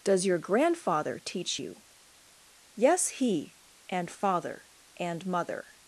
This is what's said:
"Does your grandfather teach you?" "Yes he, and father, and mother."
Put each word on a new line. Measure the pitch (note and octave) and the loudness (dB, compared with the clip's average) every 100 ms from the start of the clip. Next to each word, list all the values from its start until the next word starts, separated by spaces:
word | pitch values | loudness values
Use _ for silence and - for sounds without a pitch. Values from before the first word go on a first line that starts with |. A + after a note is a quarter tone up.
"Does | - F#3+ | 4 4
your | F#3+ F3 | 4 0
grandfather | D#3+ G#3 E4 E4+ - D#3 D3+ - | 2 2 4 2 0 0 0 -6
teach | - F#3 E3+ - | -8 -6 -6 -6
you?" | - - - - - - - - - - - | -8 -12 -20 -20 -20 -20 -20 -20 -20 -20 -18
"Yes | - B3+ F4+ - | 2 4 4 0
he, | - B3 E3+ - - - - - | 0 0 0 -4 -16 -20 -20 -8
and | F#3 F3 | -6 -6
father, | - G3 F3 C#3 A2+ - - - - | -2 0 0 -2 -12 -16 -20 -20 -8
and | F3 E3+ | -6 -4
mother." | F#3 F3 E3 - - - | -2 -2 -4 -8 -12 -20